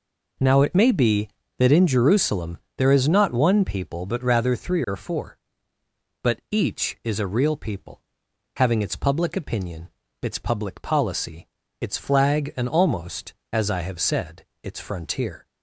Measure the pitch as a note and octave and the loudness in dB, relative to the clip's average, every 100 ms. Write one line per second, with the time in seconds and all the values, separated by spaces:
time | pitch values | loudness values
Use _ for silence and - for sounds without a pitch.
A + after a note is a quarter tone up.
0 | _ _ _ _ C3 C3+ D3 F3+ B3 F#3 | _ _ _ _ 4 4 4 4 2 4
1 | A#2 G#2 G#2+ _ _ _ B2 D#3 F3+ B2+ | 2 2 -2 _ _ _ 4 6 6 4
2 | B2+ G3+ - F#2+ E2+ F2 _ - C3+ C#3 | 4 2 2 -2 -4 -10 _ -2 2 4
3 | C3+ F#3+ G3 B2 D#3+ G#3 G3 G2 F2+ E2+ | 4 2 2 2 2 2 0 -2 -6 -8
4 | F#2 A#2+ B2 A#2+ A#2+ A#2+ - F3+ A2+ G2 | -4 -2 0 2 2 -2 -2 -2 -2 -6
5 | - E3 F#2+ - _ _ _ _ _ _ | -4 -6 -6 -16 _ _ _ _ _ _
6 | _ _ A#2+ A#2+ _ G#3+ C#3+ - - - | _ _ -2 -2 _ 0 0 -2 -8 -6
7 | A#2+ G#2 G2 G#2+ D3 D3+ A2 G2+ - - | -4 -2 -2 0 0 -2 -6 -8 -10 -20
8 | _ _ _ _ _ - B2+ A2+ G2+ - | _ _ _ _ _ 0 2 2 0 -2
9 | C3+ C#3+ E3+ F#3+ - A2 F2+ E2 E2+ _ | -2 0 -2 -4 -4 -4 -4 -10 -14 _
10 | _ _ A2+ - - A2 G2+ - - D#3 | _ _ -8 -6 -4 -2 -4 -8 -2 0
11 | A2 E2+ - D#2+ - _ _ _ G#2 - | 0 -4 -8 -12 -20 _ _ _ -8 -8
12 | - C#3 C#3 D3+ C#3+ - B2 E3 F3+ F#2 | 0 2 2 0 -4 -4 -2 2 2 0
13 | F2 - - _ _ A2+ G2+ F2+ E2+ F2 | -6 -12 -14 _ _ -2 -2 -2 -4 -4
14 | - D3 D#2+ E2 _ _ - - - F#2+ | -2 -2 -4 -14 _ _ -12 -12 -8 -8
15 | F2+ - A2+ E2 _ _ | -6 -4 -4 -6 _ _